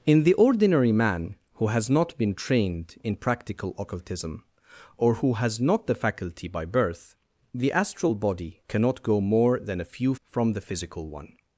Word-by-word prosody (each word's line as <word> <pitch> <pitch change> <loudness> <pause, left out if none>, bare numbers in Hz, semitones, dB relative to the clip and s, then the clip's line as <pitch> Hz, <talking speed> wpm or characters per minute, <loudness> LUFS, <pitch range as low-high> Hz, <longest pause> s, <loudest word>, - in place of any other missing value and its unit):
In 155 0 +7
the 175 +3 +7
ordinary 205 - +5
man 105 -5 +1 0.2
who 110 - 0
has 110 0 0
not 160 +5 +2
been 105 -4 0
trained 90 -7 -1
in 105 -3 -2
practical 105 -6 -4
occultism 90 -4 -8 0.5
or 115 0 +3
who 130 +2 +1
has 115 -1 -1
not 210 - +2
the - - +1
faculty 90 -5 -5
by 85 -2 -7
birth, 85 -3 -2 0.4
the 130 +3 0
astral 185 - +1
body 95 -6 -4
cannot 120 +5 0
go 105 -2 +2
more 115 +5 +3
than 95 -4 -6
a 85 - -10
few 130 +1 -1
from 115 -2 -1
the 100 - -6
physical 85 -4 -7
one. 75 -1 -15
110 Hz, 170 wpm, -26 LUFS, 90-125 Hz, 0.5 s, In